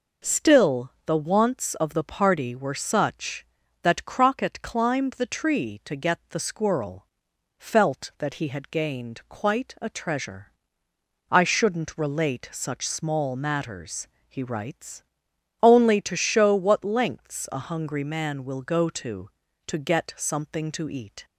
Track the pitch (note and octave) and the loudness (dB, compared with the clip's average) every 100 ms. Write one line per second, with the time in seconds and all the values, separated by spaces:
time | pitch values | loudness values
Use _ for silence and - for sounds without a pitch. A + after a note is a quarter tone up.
0 | _ _ - - - C#4+ F3 B2+ B2 _ | _ _ -6 2 8 8 8 2 -6 _
1 | - D#3+ D3+ G3+ A#3 B3+ - - D#3 D#3+ | -2 -2 2 2 2 0 -8 -4 -2 -2
2 | D3+ - G3 E3+ B2 B2 C3+ C#3 - G#3+ | -6 2 2 2 -2 -6 -8 -6 0 2
3 | C#3+ - - - _ _ _ _ F3 F3 | 2 -2 -12 -12 _ _ _ _ 0 0
4 | - - C4 - G3+ - - A#3 A#3 B3+ | -4 2 2 4 -6 -6 -6 -2 0 0
5 | C4+ - B3 - D#4 C#4 A#2 G#2 - C#3+ | -2 -4 -6 -2 0 0 -2 -8 -10 -4
6 | E3+ E3+ _ E3 - - G#3 E3 G2+ F#2 | -2 -2 _ -8 -8 -2 0 0 -4 -12
7 | _ _ _ _ _ _ - A3+ F#3 E3+ | _ _ _ _ _ _ 0 4 4 0
8 | - _ D3 - D3+ C#3 - D#3+ D#3 C3 | -12 _ -8 -4 -6 -6 -6 -4 -4 -6
9 | A#2+ A#2 _ - G#3 A3 C4 - G#3+ - | -10 -14 _ -4 -2 -2 -6 -10 -10 -8
10 | - C#3+ - F#2+ G2+ _ _ _ _ _ | -6 -6 -6 -14 -20 _ _ _ _ _
11 | _ _ _ E3+ F3 - A3 E3+ D#3 - | _ _ _ 4 4 2 2 0 -8 -4
12 | D3 D3 D#3 B2 - - - B2 - - | -4 0 -2 -2 -10 -10 -8 -6 -6 -6
13 | D#3+ D#3 C#3 B2+ D3 C#3+ A#2+ F#2 D#2+ - | -2 -2 -2 -4 -4 -4 -6 -12 -12 -12
14 | - _ _ - B2 A2+ A2 - - - | -14 _ _ -10 -6 -6 -8 -14 -18 -20
15 | _ _ _ _ _ _ A#3 A#3+ A#3 G#3 | _ _ _ _ _ _ 8 10 8 4
16 | - F3 - A3+ G#3 G3+ F#3 G#3 G3+ A3+ | 0 -4 0 4 4 4 4 2 2 0
17 | A3 G#2+ _ - - C3+ - E3 D#3 D3 | -2 -4 _ -14 -8 -8 -6 -6 -4 -6
18 | C#3+ D#3+ D#3 C#3 C3 C3+ B2+ E3+ E3 - | -6 -4 -4 -6 -8 -8 -2 0 0 -2
19 | B2 F#2+ F#2 _ _ _ - E3+ C#3 E3 | -8 -8 -10 _ _ _ -8 -6 0 0
20 | - - - D3+ D3+ E3 D#3 D3+ D#3 C3+ | 0 -8 -4 -4 -4 -6 -6 -6 -8 -8
21 | G#2 - - | -10 -18 -20